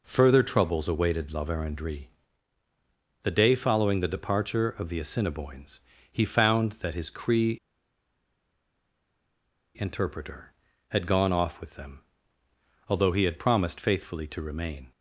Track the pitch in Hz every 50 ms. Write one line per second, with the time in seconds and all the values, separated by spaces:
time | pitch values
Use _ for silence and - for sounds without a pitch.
0 | _ - - - 131 131 123 135 123 - - 113 92 80 85 80 78 85 82 76
1 | 87 87 82 82 76 71 76 78 76 78 82 80 80 78 76 78 80 80 76 73
2 | 67 _ _ _ _ _ _ _ _ _ _ _ _ _ _ _ _ _ _ _
3 | _ _ _ _ _ 104 85 101 107 117 127 123 - 131 110 110 107 101 101 95
4 | 87 78 87 90 - - 98 101 104 - - 113 113 113 - - 98 80 87 82
5 | 76 - - 123 104 85 73 76 73 71 67 67 69 - - - _ _ _ _
6 | _ _ _ - 110 104 - 120 110 110 113 113 110 107 - - - 85 78 87
7 | 80 - - - - - 117 113 113 113 113 - _ _ _ _ _ _ _ _
8 | _ _ _ _ _ _ _ _ _ _ _ _ _ _ _ _ _ _ _ _
9 | _ _ _ _ _ _ _ _ _ _ _ _ _ _ _ - 104 92 - -
10 | 98 85 - 78 73 71 67 - - - _ _ _ _ _ _ _ _ - 104
11 | 87 90 98 95 95 95 90 87 87 82 - - - - - - 71 69 69 69
12 | _ _ _ _ _ _ _ _ _ _ _ _ _ _ _ _ _ - 101 87
13 | 98 92 85 101 98 87 82 - - 127 120 104 92 87 - - - 110 101 90
14 | - - 90 78 80 76 - - 78 78 73 78 85 82 73 69 65 60 _ _